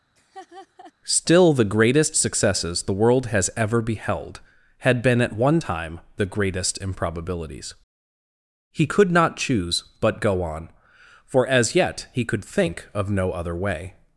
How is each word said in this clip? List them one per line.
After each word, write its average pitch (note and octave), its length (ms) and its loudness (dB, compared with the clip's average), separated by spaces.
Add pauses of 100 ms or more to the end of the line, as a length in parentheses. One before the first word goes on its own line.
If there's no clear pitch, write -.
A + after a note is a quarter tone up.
(1040)
Still E3+ 480 6
the B2 140 2
greatest A2+ 500 2
successes F#2 720 -2
the G2+ 100 -2
world A#2+ 320 4
has G#2 300 0
ever A2+ 260 0
beheld A2 580 -6 (380)
had B2+ 240 2
been B2 180 4
at A#2+ 120 0
one C3 260 2
time E2+ 460 -4 (160)
the G#2 80 0
greatest F#2 560 -2
improbabilities! E2+ 920 -6 (960)
He D#3 160 0
could F#3 280 2
not E3+ 260 2
choose F2+ 460 -2 (160)
but G#2+ 200 0
go F#2+ 220 0
on, D#2+ 280 -8 (540)
for B2+ 220 2
as B2+ 300 2
yet C#3+ 360 0
he A#2+ 140 -2
could G#2+ 180 -4
think - 520 -4
of G#2 160 -2
no F#2 180 0
other E2+ 260 -6
way. F2+ 380 -6 (240)